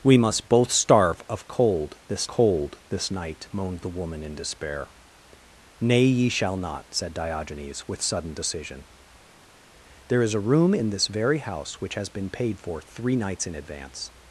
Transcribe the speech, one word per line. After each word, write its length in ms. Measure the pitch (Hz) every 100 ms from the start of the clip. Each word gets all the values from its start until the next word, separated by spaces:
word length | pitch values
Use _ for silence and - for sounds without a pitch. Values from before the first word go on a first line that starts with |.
"We 140 | 135 131
must 320 | 110 - -
both 220 | 120 123
starve 520 | - - 117 90 - -
of 180 | 107 -
cold 520 | - 120 87 76 - -
this 200 | 101 -
cold 540 | - 113 82 71 - -
this 200 | 98 -
night," 380 | 95 80 80 -
moaned 280 | 101 95 87
the 80 | 92
woman 340 | 87 85 78
in 120 | 78
despair. 540 | 76 - - 78 73 67 - - _ - - - - - -
"Nay 260 | 117 123
ye 240 | 131 123 123
shall 280 | - 98 95
not!" 360 | 87 71 -
said 200 | - 87
Diogenes 760 | 80 82 78 76 73 71 71 -
with 140 | 95
sudden 320 | - 92 80
decision. 540 | 73 82 85 73 67 67 - - - - - - - - - - - -
"There 140 | 123
is 100 | 113
a 80 | 107
room 320 | 101 151 175
in 160 | 202 110
this 180 | 98 -
very 300 | 104 117 151
house 360 | 131 82 69
which 200 | - 95
has 140 | - 98
been 220 | 101 95
paid 280 | - 123 95
for 220 | - 80
three 360 | - - 120 127
nights 300 | 98 90 95
in 80 |
advance. 580 | 78 73 73 67 - - - -